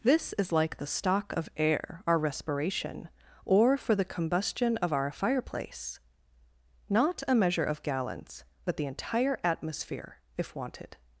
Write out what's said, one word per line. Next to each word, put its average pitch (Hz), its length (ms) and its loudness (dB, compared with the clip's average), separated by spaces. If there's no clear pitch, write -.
This 294 300 4
is 185 180 -2
like 160 260 2
the 147 100 -8
stock 196 460 0
of 156 240 -2
air 156 500 0
our 170 100 4
respiration 151 920 -2
or 233 320 6
for - 180 0
the 185 100 2
combustion 185 720 0
of 170 140 0
our 139 200 0
fireplace; - 880 -4
not 262 380 2
a 262 80 4
measure 180 280 4
of 147 200 -2
gallons, 131 600 -4
but 175 120 -2
the 147 100 -2
entire 240 560 -2
atmosphere - 760 -6
if - 180 -4
wanted. - 420 -10